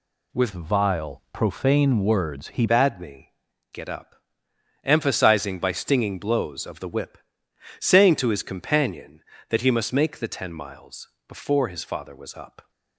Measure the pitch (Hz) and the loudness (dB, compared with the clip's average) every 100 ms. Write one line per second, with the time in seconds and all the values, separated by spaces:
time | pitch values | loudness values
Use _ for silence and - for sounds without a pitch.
0 | _ _ _ 127 120 90 80 101 101 87 | _ _ _ -2 -2 -2 0 2 2 0
1 | 76 - _ - 107 - 131 143 143 117 | -4 -10 _ -2 -2 2 2 4 4 4
2 | 98 107 80 69 - - 110 117 135 101 | 2 2 0 -6 -8 -2 2 4 4 0
3 | 82 69 - _ _ _ _ - 82 80 | -14 -14 -20 _ _ _ _ -12 -8 -10
4 | - _ _ _ _ _ _ _ - 151 | -12 _ _ _ _ _ _ _ 0 0
5 | 143 - 117 107 104 92 92 90 - 135 | 2 4 4 4 0 -2 -2 -4 0 0
6 | 107 92 104 117 80 71 92 85 92 107 | 0 -4 -2 -2 -2 -8 -12 -10 -6 -4
7 | 90 - _ _ _ _ - - - 185 | -6 -14 _ _ _ _ -20 -10 4 6
8 | 202 160 123 101 - 95 - 151 127 80 | 8 4 0 -2 -4 -10 -2 0 0 -4
9 | 67 78 _ - _ 117 127 117 - 131 | -14 -20 _ -20 _ 0 2 0 0 0
10 | 151 - 113 - 92 82 69 67 67 - | 0 -2 -10 -8 -8 -8 -10 -14 -18 -20
11 | - _ _ - - 143 117 87 - 80 | -20 _ _ -14 -2 0 0 -4 -8 -8
12 | 73 69 69 80 - - _ _ _ | -8 -16 -14 -14 -16 -18 _ _ _